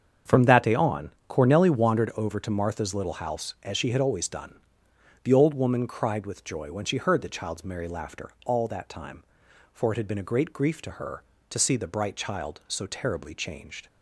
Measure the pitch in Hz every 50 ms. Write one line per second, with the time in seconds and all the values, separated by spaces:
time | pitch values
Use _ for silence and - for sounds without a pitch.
0 | _ _ _ _ _ - - 127 123 120 127 123 - 113 110 135 165 143 73 71
1 | 73 71 _ _ _ _ - - 127 123 143 165 185 185 151 110 113 113 110 110
2 | 113 107 - - 110 104 104 104 - 117 104 101 101 107 104 - 110 95 98 101
3 | 95 87 78 - 87 78 78 - - - - _ - 98 101 - - 123 113 131
4 | 135 139 113 87 82 - - 80 - - - _ _ _ _ _ _ _ _ _
5 | _ _ _ _ _ 117 131 127 147 160 143 131 131 123 123 120 123 113 - -
6 | 135 113 107 107 101 101 92 - _ - 95 78 76 - 85 101 101 - - 127
7 | - 185 180 139 - 87 - - - 85 80 - - 92 92 87 85 85 85 85
8 | 78 - - - - - _ _ - - 123 120 117 110 107 92 - _ - -
9 | 85 69 - 80 _ _ _ _ _ _ _ _ _ _ _ - - 113 104 117
10 | 107 98 107 101 92 - 117 123 160 - _ - 139 156 160 - - - - -
11 | 71 69 69 - _ _ _ _ _ _ - 117 - - 139 117 101 82 - 110
12 | 104 101 - - - - 101 90 78 76 76 - _ _ - - 104 90 - -
13 | - 127 92 80 71 73 - - - 92 80 - - 76 - - - _ _ _